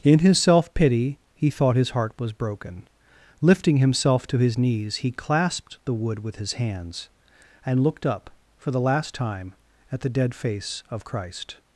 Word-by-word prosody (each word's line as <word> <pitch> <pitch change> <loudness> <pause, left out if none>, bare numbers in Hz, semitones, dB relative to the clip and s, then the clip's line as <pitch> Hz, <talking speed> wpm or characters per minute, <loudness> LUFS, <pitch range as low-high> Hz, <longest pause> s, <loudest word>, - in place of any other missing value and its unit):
In 150 +1 +8
his 185 +1 +7
self 170 -1 +5
pity 140 -2 +2
he 150 -2 0
thought 130 -2 +2
his 130 -1 +2
heart 115 -3 -2
was 115 -3 -6
broken. 105 -5 -9 0.5
Lifting 175 0 +5
himself 130 -1 +3
to 135 - -1
his 125 -1 +2
knees, 110 -4 0
he 130 -3 -3
clasped 155 +6 -2
the 130 - -2
wood 110 -2 -4
with 110 -1 -9
his 105 -2 -4
hands 95 -8 -7 0.6
and 130 0 +2
looked 155 +1 -1
up - - -3 0.3
for 145 - -5
the 130 -1 -1
last 135 +4 0
time 100 -7 -6 0.4
at 130 - -6
the 135 - -2
dead 125 -1 0
face 105 -7 -6
of 115 -4 -9
Christ. 90 -3 -9
125 Hz, 180 wpm, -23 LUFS, 110-145 Hz, 0.6 s, In